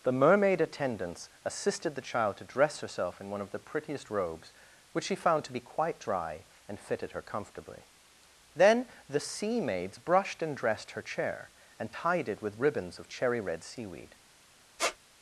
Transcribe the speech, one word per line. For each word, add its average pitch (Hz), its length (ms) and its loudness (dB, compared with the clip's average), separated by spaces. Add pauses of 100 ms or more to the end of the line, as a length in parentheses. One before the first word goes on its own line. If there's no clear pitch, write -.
The 131 100 2
mermaid 180 480 6
attendants 110 680 -2 (160)
assisted - 480 -2
the 135 160 -8
child 110 280 0
to - 60 -14
dress 131 380 2
herself 95 400 -4
in 98 80 -8
one 101 120 -4
of 95 100 -6
the 98 80 -6
prettiest - 500 -6
robes, 87 420 -2 (420)
which 165 120 -2
she 202 100 -2
found 160 300 2
to - 60 -12
be 123 80 -4
quite 156 400 -2
dry 85 460 -4 (220)
and 101 120 -8
fitted - 320 -6
her 87 100 -6
comfortably. - 640 -10 (720)
Then 220 320 6 (200)
the 139 120 0
sea 226 420 -2
maids 98 380 -2
brushed 190 420 2
and 151 160 -2
dressed 110 340 -2
her 107 120 -8
chair, - 480 -4 (260)
and 113 160 -8
tied 165 380 0
it 98 120 -2
with 104 180 -4
ribbons 120 380 2
of 87 120 -16
cherry 120 320 0
red 85 200 -2
seaweed. 90 540 -12 (1080)